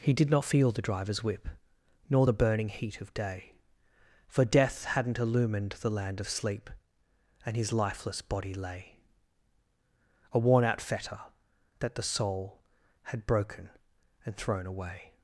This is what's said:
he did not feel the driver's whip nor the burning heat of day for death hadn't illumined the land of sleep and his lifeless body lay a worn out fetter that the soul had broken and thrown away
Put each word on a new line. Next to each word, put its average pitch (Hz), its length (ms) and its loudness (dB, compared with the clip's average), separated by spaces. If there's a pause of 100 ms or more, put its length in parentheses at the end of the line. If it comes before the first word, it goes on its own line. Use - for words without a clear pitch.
he 143 120 4
did 143 180 4
not 143 140 4
feel 135 260 4
the 110 100 -2
driver's 101 420 -2
whip 104 240 -2 (600)
nor 131 160 6
the 127 80 6
burning 110 380 2
heat - 320 -8
of 98 120 -14
day 95 420 -8 (720)
for 131 180 4
death 135 380 4
hadn't 120 340 -2
illumined 113 540 0 (100)
the 113 80 0
land 98 300 -4
of 104 100 -6
sleep - 400 -6 (760)
and 113 120 -6
his 113 160 -2
lifeless 101 500 -2
body 98 320 -4
lay 92 460 -10 (1300)
a 120 60 4
worn 123 260 6
out 113 160 0
fetter - 400 -6 (580)
that - 160 -4
the - 80 -6
soul 95 580 -4 (420)
had - 220 -8
broken 104 440 0 (560)
and 104 100 -8
thrown 95 300 -4
away 92 480 -10 (100)